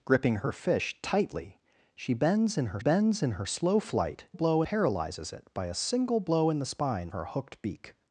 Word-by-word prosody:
Gripping 130 -3 +4
her 100 - -2
fish - - -1
tightly, - - -2 0.4
she 125 - -2
bends 200 - +3
in 140 -5 +1
her 100 0 -6
bends 200 - +3
in 130 -6 +2
her 100 0 -6
slow 180 - +2
flight 220 +1 -2
blow 165 -3 +2
paralyzes 195 +3 -1
it - - -15
by 95 - -4
a 85 - -6
single 245 - +1
blow 165 -5 +3
in 155 - 0
the 135 - -3
spine 125 - -3
her - - -7
hooked - - -8
beak. - - -8
160 Hz, 190 wpm, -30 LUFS, 125-205 Hz, 0.4 s, Gripping